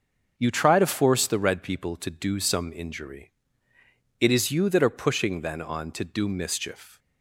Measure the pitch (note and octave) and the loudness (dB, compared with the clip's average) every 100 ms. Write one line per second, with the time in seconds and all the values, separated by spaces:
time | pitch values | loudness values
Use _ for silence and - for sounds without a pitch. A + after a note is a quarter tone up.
0 | _ _ _ _ A#2+ - D3+ F3+ F#3 - | _ _ _ _ 0 4 4 6 4 4
1 | C3+ B2+ - G#2+ G2 F#2 - F#2 F2 E2+ | 4 4 2 2 2 0 -4 -6 -6 -6
2 | - E2 G2 G2 - F#2 E2+ D#2+ E2+ D2+ | -8 -4 -4 -2 0 -2 -4 -8 -10 -10
3 | C#2+ C#2 - _ _ _ _ _ _ _ | -14 -16 -20 _ _ _ _ _ _ _
4 | _ _ A#2 B2 - D3 G3 F3+ C3 - | _ _ 4 4 0 0 2 2 2 2
5 | - - A2 F2+ D#2+ D#2 D#2 D#2+ D#2+ - | -4 -2 -2 -2 -6 -8 -8 -8 -8 -8
6 | E2+ G#2+ G2+ F#2 E2+ - C#2 - - _ | -6 -4 -2 -4 -6 -6 -8 -12 -20 _
7 | _ _ | _ _